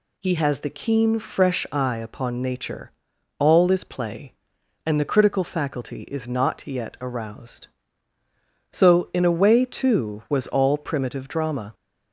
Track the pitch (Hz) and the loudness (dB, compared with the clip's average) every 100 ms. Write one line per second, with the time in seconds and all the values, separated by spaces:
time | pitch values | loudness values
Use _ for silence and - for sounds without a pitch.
0 | _ _ 190 165 151 139 143 - - 220 | _ _ -2 0 0 0 -4 -6 0 2
1 | 220 220 - - 185 175 - 143 135 113 | 2 0 -4 2 2 2 -4 -2 0 -2
2 | 113 - 127 120 127 127 - 117 - _ | -6 -4 -4 -2 -4 -4 -8 -10 -12 _
3 | _ _ _ _ 147 165 180 190 - - | _ _ _ _ 4 6 4 0 -2 -6
4 | 113 104 139 _ _ _ _ _ - 151 | -6 -6 -14 _ _ _ _ _ -2 -2
5 | 147 214 202 196 175 165 139 127 - 120 | 2 4 4 0 -4 -4 -4 -6 -8 -12
6 | - 135 117 123 135 - - 131 113 - | -8 -10 -4 0 0 -2 -8 -6 -8 -8
7 | 127 120 107 107 117 - - _ _ _ | -8 -6 -8 -12 -16 -20 -20 _ _ _
8 | _ _ _ _ _ _ _ - 180 175 | _ _ _ _ _ _ _ 4 6 6
9 | 175 180 175 170 202 233 254 - 262 208 | 2 0 0 4 4 4 2 0 2 2
10 | 107 104 _ 139 - 139 135 147 - 147 | 0 -6 _ -2 0 0 2 0 -2 -4
11 | 131 139 135 165 160 139 104 - _ _ | -2 -6 -6 -4 -2 -4 -8 -16 _ _
12 | _ | _